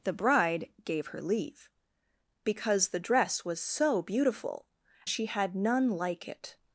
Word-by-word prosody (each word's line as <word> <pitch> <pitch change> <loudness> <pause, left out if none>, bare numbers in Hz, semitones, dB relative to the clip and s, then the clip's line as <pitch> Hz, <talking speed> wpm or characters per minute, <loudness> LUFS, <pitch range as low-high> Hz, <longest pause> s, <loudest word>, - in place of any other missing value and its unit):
The 190 - -1
bride 175 - +3
gave 155 -5 -3
her - - -10
leave, 225 - -3 0.7
because 210 -3 +2
the 180 - -4
dress 225 0 +2
was 170 -1 -4
so 300 -11 +2
beautiful, 255 - -1 0.4
she 225 - 0
had 200 -4 -2
none 245 +6 +2
like 180 -3 -3
it. 485 -1 -13
205 Hz, 140 wpm, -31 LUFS, 180-255 Hz, 0.7 s, bride